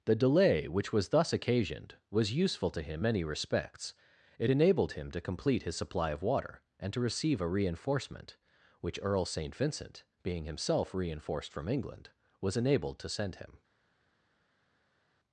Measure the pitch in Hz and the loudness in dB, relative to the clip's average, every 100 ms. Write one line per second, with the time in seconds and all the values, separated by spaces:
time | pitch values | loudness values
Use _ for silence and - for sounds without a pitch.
0 | - 135 127 156 190 85 71 90 - - | 2 4 6 6 6 4 0 -2 2 0
1 | - 147 156 107 - 123 90 60 - - | 4 2 4 0 2 2 2 -4 -12 -20
2 | _ 104 104 131 190 - 90 85 76 78 | _ 0 2 2 0 0 -2 -2 -6 -2
3 | 113 107 78 73 - 107 - - - - | 0 2 0 -4 -2 -2 -2 -12 -14 -14
4 | _ _ _ - 113 135 170 165 87 - | _ _ _ -2 2 6 6 6 2 -2
5 | 71 85 - 90 143 120 90 - - 92 | -6 -6 -6 -2 0 0 0 -6 -4 0
6 | 80 76 98 127 - - _ _ 98 123 | 0 0 0 0 -2 -16 _ _ -6 -2
7 | 120 - 160 123 85 98 95 85 - 139 | -2 -2 0 0 0 0 0 -2 -2 -2
8 | - - - - _ _ _ _ 87 - | -4 -14 -16 -20 _ _ _ _ -6 -4
9 | 98 98 87 - 76 - 147 - - - | 0 0 0 -4 -6 -2 -2 -2 -12 -16
10 | _ _ 95 87 78 76 - 156 87 92 | _ _ -4 -4 -4 -6 0 0 0 -2
11 | 87 78 - 76 - - 78 135 - - | -2 -4 -4 -6 -4 -6 -2 -2 -4 -12
12 | - _ _ _ 95 117 123 131 69 67 | -20 _ _ _ -2 0 2 2 0 -8
13 | - - 101 - - - _ _ _ _ | -8 -6 -6 -8 -16 -18 _ _ _ _
14 | _ _ _ _ _ _ _ _ _ _ | _ _ _ _ _ _ _ _ _ _
15 | _ _ _ | _ _ _